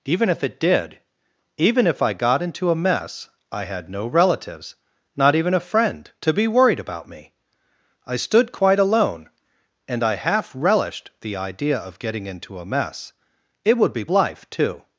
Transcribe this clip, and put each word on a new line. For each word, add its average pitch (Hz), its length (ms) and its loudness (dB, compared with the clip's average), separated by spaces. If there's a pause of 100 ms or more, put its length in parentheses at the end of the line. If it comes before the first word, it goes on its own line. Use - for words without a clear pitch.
Even 190 240 2
if 170 140 0
it - 160 -4
did, 156 400 0 (580)
even 226 280 4
if 165 160 0
I 113 120 2
got 123 280 2
into 175 280 -2
a 170 60 2
mess, 165 540 -2 (220)
I 101 140 -6
had 90 240 -8
no 101 180 -6
relatives, 127 680 -2 (400)
not 139 200 4
even 160 180 2
a 185 60 2
friend, 165 500 -2 (120)
to 160 120 2
be 214 140 0
worried 226 320 4
about 87 280 -10
me. 78 260 -18 (760)
I 127 80 -4
stood 208 360 2
quite 196 280 4
alone, 190 500 0 (580)
and 120 160 -2
I 110 120 2
half 180 400 -2
relished 139 560 0 (100)
the 107 140 -6
idea 95 420 -2
of 92 220 -10
getting 110 260 -6
into 92 320 -10
a 87 80 -10
mess 104 480 -6 (500)
it 233 140 4
would 180 160 2
be 110 160 -4
life, 160 400 0
too. 104 320 -2 (160)